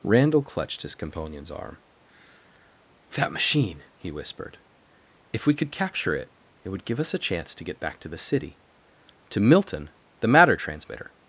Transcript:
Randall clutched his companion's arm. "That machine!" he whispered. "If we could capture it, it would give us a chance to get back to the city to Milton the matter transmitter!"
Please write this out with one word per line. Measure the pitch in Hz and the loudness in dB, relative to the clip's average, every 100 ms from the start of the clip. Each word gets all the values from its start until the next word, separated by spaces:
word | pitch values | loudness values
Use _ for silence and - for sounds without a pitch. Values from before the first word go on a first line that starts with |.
Randall | 101 113 143 151 | 4 4 6 4
clutched | 139 - 76 - | 0 -6 -6 -8
his | 73 | -10
companion's | - 80 82 80 76 71 | -10 -8 -8 -10 -10 -12
arm. | 73 - - _ _ _ _ - - _ _ _ _ _ _ _ | -12 -12 -16 _ _ _ _ -20 -20 _ _ _ _ _ _ _
"That | - - | -2 -2
machine!" | - - 151 107 73 - _ | 0 2 2 0 -4 -20 _
he | 90 | -10
whispered. | 76 69 - - - _ _ _ _ _ _ _ | -8 -10 -10 -14 -16 _ _ _ _ _ _ _
"If | - | 0
we | 147 | 0
could | 147 143 | 2 -2
capture | - 190 - - | -2 -4 -2 -2
it, | 71 64 _ _ _ | -4 -6 _ _ _
it | 95 | -8
would | 95 | -8
give | - 117 | -4 -4
us | 151 | -2
a | 185 | -4
chance | - 85 80 | -4 -4 -6
to | - | -10
get | - 78 | -10 -6
back | 80 - | -8 -8
to | 80 | -12
the | 78 | -6
city | - 139 - - _ _ _ _ _ _ _ | -2 -2 -4 -16 _ _ _ _ _ _ _
to | - | 2
Milton | 107 180 - 76 73 _ _ _ | 6 6 4 -8 -10 _ _ _
the | 110 | 4
matter | 143 175 | 8 8
transmitter!" | 98 - 76 - - - _ | 6 0 -8 -12 -14 -14 _